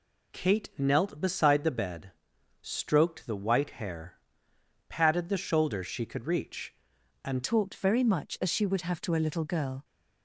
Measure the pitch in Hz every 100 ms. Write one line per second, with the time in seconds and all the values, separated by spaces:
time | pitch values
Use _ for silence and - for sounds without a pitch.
0 | _ _ _ - 185 214 - - 139 143
1 | 196 151 175 - 151 147 151 120 92 85
2 | 92 _ _ _ _ _ - - - 151
3 | 156 - - 101 101 123 147 - 101 82
4 | 82 _ _ _ _ _ _ _ _ -
5 | 160 165 170 196 - 160 156 104 90 -
6 | 117 127 123 170 82 - - _ _ _
7 | _ _ 139 127 127 226 190 - 190 233
8 | 247 170 135 - 190 - 202 185 170 175
9 | - 165 156 165 156 170 135 131 - _
10 | _ _